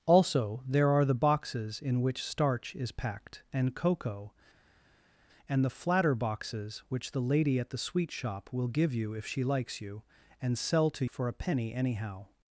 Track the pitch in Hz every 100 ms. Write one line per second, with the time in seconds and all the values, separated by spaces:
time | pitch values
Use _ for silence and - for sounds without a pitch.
0 | - 180 180 139 107 113 131 143 143 143
1 | 139 123 147 147 - 120 107 107 139 123
2 | 127 127 - - 143 123 - - 123 -
3 | 120 104 - - _ 135 127 127 175 180
4 | 117 101 104 _ _ _ _ _ _ _
5 | _ _ _ _ - 135 131 - 170 180
6 | 170 120 113 107 - 113 104 - _ 127
7 | - 135 123 147 147 127 123 - - 180
8 | 170 - 117 98 - 123 123 123 165 120
9 | 107 110 - 139 127 135 120 - 101 104
10 | _ _ _ _ 127 120 - 165 156 -
11 | 127 - 123 - - 139 113 120 131 107
12 | 107 95 98 _ _